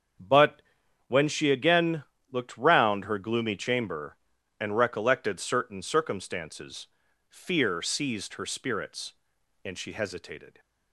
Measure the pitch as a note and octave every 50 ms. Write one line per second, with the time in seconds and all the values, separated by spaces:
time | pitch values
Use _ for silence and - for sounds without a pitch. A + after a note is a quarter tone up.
0 | _ _ _ _ F#2 F#2+ C3+ C#3+ D3 D3 - _ _ _ _ _ _ _ _ _
1 | _ _ A#2 C3+ D3 D3 - - D#3 C#3+ C#3 B2+ A#2 D#3+ E3+ F3 E3+ E3 E3 D#3
2 | - _ _ _ _ _ B2+ B2 B2 - - A2+ A#2+ D#3 E3+ D3 A#2+ G#2+ G2+ G2+
3 | F#2 G#2+ G#2+ G2+ F#2+ A2 A2+ A#2 A#2 A2+ G2+ F#2 - - B2 B2 A2+ F#2 E2+ D2+
4 | D2 C#2+ - _ _ _ _ _ _ _ _ _ A2 G#2 G#2 A2+ A#2+ A#2 - A2
5 | G#2 B2 C3 - - G#2+ G2 F2 - - C3 B2 - - G2+ F#2+ F2+ - - D#3
6 | D#3 - A2 F#2+ - - G2+ F2+ E2 D2+ - - D2+ C#2 - - - _ _ _
7 | _ _ _ _ _ _ _ - - - F#3 D#3+ B2+ G2+ F2 E2+ - - - -
8 | D3 C3+ A2+ G2 - - - - F#2+ - - - - C3+ A2+ F#2+ D#2 - - -
9 | - - _ _ _ _ _ _ _ _ _ _ _ G2 F2+ - - G2 E2+ G#2
10 | G#2+ F2+ F2+ E2+ - - D#2 D2+ D#2 - _ _ _ _ _ _ _ _